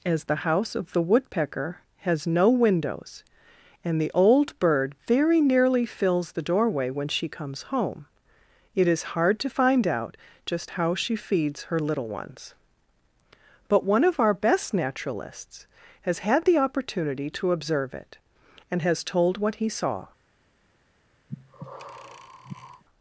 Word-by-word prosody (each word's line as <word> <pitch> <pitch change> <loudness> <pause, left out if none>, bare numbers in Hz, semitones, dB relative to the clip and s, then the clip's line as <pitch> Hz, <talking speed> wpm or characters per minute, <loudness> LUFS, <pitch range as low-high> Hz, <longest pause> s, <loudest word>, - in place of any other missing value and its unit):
As 165 -3 0
the 150 - -1
house 175 +7 0
of 185 - -6
the 175 - +2
woodpecker 170 - 0 0.2
has 170 -4 -1
no 175 +5 +4
windows 220 - +1 0.6
and 165 -2 0
the 155 - -2
old 235 - +5
bird 145 -5 +2
very 305 +7 +4
nearly 255 -3 +4
fills 180 -6 -1
the 165 - -4
doorway 175 - 0
when 145 +2 -5
she 165 +3 -1
comes 140 -3 -10
home, 225 - -4 0.7
it 185 -2 +3
is 170 -2 0
hard 175 +6 +2
to 275 - -2
find 260 -1 +3
out - - -3 0.3
just 170 -1 -5
how 170 -1 -1
she 230 +4 -1
feeds 160 -9 -2
her 165 - -2
little 150 -6 -3
ones. 105 - -11 1.1
But 200 -1 +4
one 215 - +4
of 360 -5 +2
our 215 -3 +4
best 225 - +1
naturalists - - -6 0.4
has 175 -3 -2
had 265 - +2
the 355 -5 +5
opportunity 175 - -2
to 180 +1 -1
observe 150 -5 -2
it, - - -15 0.5
and 175 -2 -2
has 165 -2 0
told 180 +2 +1
what 215 +1 -1
he 220 0 -2
saw. 210 - -4
180 Hz, 140 wpm, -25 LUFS, 160-230 Hz, 1.1 s, old